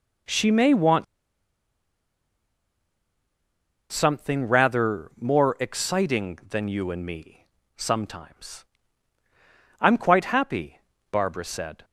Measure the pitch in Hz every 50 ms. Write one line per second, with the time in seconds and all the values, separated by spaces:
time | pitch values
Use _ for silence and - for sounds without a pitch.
0 | _ _ _ _ _ - - - - 220 214 226 240 285 285 208 160 160 160 160
1 | - _ _ _ _ _ _ _ _ _ _ _ _ _ _ _ _ _ _ _
2 | _ _ _ _ _ _ _ _ _ _ _ _ _ _ _ _ _ _ _ _
3 | _ _ _ _ _ _ _ _ _ _ _ _ _ _ _ _ _ _ - -
4 | - 151 147 - - - 143 139 131 104 123 127 131 131 117 123 117 110 107 90
5 | - - _ - 120 120 139 147 143 135 - - 127 - - - - - 180 185
6 | 196 147 131 110 101 92 85 - - - - 107 104 101 98 101 95 90 87 87
7 | 87 87 85 80 78 - _ _ _ _ _ _ _ _ _ - - - 117 110
8 | 104 - - 90 78 - - _ - - - - _ _ _ _ _ _ _ _
9 | _ _ _ _ _ _ _ _ _ _ _ _ _ _ _ _ - 180 233 -
10 | - - 180 185 - - - 262 277 _ - 95 78 71 _ _ _ _ _ _
11 | _ _ - 104 98 92 85 92 85 - - - 85 78 76 - _ _